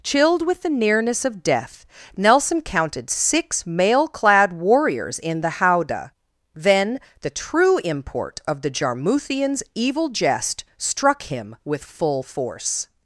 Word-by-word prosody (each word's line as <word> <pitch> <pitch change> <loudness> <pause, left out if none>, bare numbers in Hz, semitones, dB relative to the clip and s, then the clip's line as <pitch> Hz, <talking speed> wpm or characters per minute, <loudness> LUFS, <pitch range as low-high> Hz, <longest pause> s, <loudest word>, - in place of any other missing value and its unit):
Chilled 325 +4 +3
with 360 0 -2
the 360 - -2
nearness 230 -1 +1
of 215 -10 -4
death, - - -2 0.3
Nelson 275 - +5
counted 160 - -3
six 325 +2 +1
mail 195 - +3
clad 205 - +5
warriors 220 - +1
in 160 0 -5
the 165 0 -1
howdah. 175 -3 +1 0.4
Then 195 +8 +2 0.2
the - - -5
true 365 +4 +2
import 150 -6 -6
of 150 -3 -3
the 150 - -3
Jarmuthians 270 - -2
evil 280 +8 -1
jest 225 -5 -1
struck 280 0 +1
him 115 -6 -10
with 150 0 -5
full 145 -5 -3
force. - - -4
210 Hz, 135 wpm, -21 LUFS, -, 0.4 s, Nelson